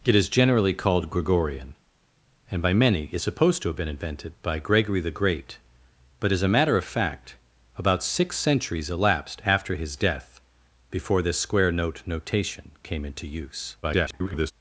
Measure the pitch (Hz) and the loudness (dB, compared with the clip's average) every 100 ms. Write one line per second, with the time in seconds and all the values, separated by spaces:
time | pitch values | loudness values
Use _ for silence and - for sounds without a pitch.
0 | - 104 92 - 127 120 98 90 101 90 | 4 4 4 4 4 4 2 2 2 2
1 | 80 90 85 90 78 67 67 - _ _ | 2 -2 2 2 0 -4 -12 -18 _ _
2 | _ _ _ _ _ 92 87 98 127 87 | _ _ _ _ _ -2 2 4 4 2
3 | 73 87 - - 170 170 - 78 80 73 | -2 -4 -4 2 2 2 -4 -4 -6 -6
4 | 82 76 82 - 85 80 76 107 104 95 | -8 -8 -12 -8 -4 -4 2 2 2 -2
5 | 82 78 98 80 - - _ _ _ _ | -2 0 0 0 -6 -20 _ _ _ _
6 | _ _ 101 95 95 117 156 104 - 123 | _ _ 0 2 4 4 4 0 0 -2
7 | 92 69 - - _ _ _ - 95 92 | -2 -4 -18 -20 _ _ _ -2 0 0
8 | - - 180 - 151 143 - 82 78 87 | 0 -2 -2 -2 0 0 -2 -6 -4 0
9 | 101 80 - - 101 98 - 85 78 69 | 2 2 -4 -6 0 0 0 -4 -4 0
10 | 98 71 - - _ _ _ _ _ 90 | 0 0 -10 -20 _ _ _ _ _ -8
11 | - 95 85 - - 104 92 85 85 - | 0 0 2 -2 -2 2 2 2 -2 -4
12 | - 82 - 107 98 - - - - 80 | -6 -6 -2 -2 -2 -8 -18 -20 -8 -6
13 | 73 69 76 78 71 - - - 80 82 | -6 -10 -10 -8 -10 -12 -14 -8 0 0
14 | 78 - 95 80 78 _ | 0 -4 -6 -2 -4 _